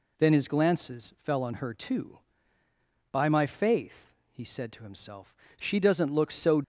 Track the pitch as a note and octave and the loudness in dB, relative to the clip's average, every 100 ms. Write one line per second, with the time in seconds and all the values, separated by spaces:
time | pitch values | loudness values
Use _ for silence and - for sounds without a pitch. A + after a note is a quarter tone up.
0 | _ _ D#3 D3+ C3+ D3 D#3+ F3 - A#2+ | _ _ 4 4 4 2 2 2 -4 -14
1 | - _ - C#3 B2 A2 B2+ A2 - B3+ | -16 _ -4 -2 -2 -6 -8 -8 -8 -8
2 | - - _ _ _ _ _ _ _ _ | -8 -20 _ _ _ _ _ _ _ _
3 | _ C3+ D3+ D3+ C#3+ - G#3 G#3+ G#2 - | _ -2 2 2 0 0 0 0 -2 -18
4 | - _ _ - A#2 - A#2 - A2+ G2 | -20 _ _ -14 -12 -10 -10 -12 -18 -16
5 | - G2+ - _ _ - - G#3 G3+ E3+ | -16 -16 -20 _ _ -12 -4 2 2 2
6 | D3+ D3 D3+ - E3+ D#3 | 2 2 0 2 2 4